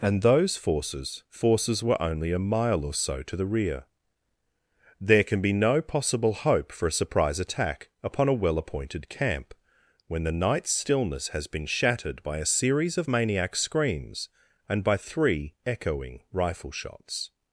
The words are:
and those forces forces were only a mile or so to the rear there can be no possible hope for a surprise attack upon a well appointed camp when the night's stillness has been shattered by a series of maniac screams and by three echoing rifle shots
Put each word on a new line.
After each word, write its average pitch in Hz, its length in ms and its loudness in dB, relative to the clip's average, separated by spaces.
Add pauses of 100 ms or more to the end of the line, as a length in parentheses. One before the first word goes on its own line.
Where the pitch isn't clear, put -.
and 101 220 2
those 147 340 4
forces 71 720 -2
forces 113 540 2
were 117 180 0
only 82 300 0
a 90 140 0
mile 110 380 2
or 71 100 -6
so 67 300 -4
to - 140 -8
the 95 80 0
rear 95 400 -2 (1120)
there 104 240 6
can 98 180 0
be 98 120 2
no 110 280 4
possible 117 520 0
hope 98 380 2
for - 160 -2
a 78 100 0
surprise 78 420 2
attack 92 500 -4 (120)
upon 139 260 0
a 135 120 2
well 82 180 2
appointed 73 520 -6
camp 82 440 -4 (540)
when 82 160 -2
the 80 140 0
night's 92 340 0
stillness 104 580 0
has 76 180 -6
been 78 200 -8
shattered 117 560 -2
by 73 160 -4
a 78 140 0
series 147 440 2
of 165 120 -2
maniac 110 500 0
screams 92 720 -4 (400)
and 101 140 0
by 104 140 4
three 87 580 0 (120)
echoing 69 640 -4
rifle 87 400 -2
shots - 600 -12 (220)